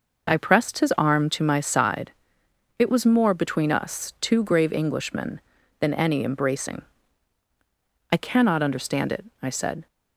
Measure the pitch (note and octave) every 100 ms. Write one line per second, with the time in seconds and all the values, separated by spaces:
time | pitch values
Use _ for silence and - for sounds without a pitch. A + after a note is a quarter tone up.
0 | _ _ - D#3+ - G#3 - - D4 -
1 | D3+ D3+ D3+ - D#3 C#3+ - C3+ A2 -
2 | - _ _ _ _ _ _ _ A#3+ B3
3 | A#3 A#3 A3 F3 E3 - D3+ D3 - -
4 | - _ - A3+ G#3 E3+ D#3 D#3+ D#3 C3
5 | - - - D#3 _ _ _ _ D3+ -
6 | E3 C#3+ A#2 C3+ C#3 C3+ - - - _
7 | _ _ _ _ _ _ _ _ _ _
8 | _ E3+ - B3 A#3 D#3+ C#3+ C3 - C#3
9 | C3+ - G3+ _ C3 - - - - _
10 | _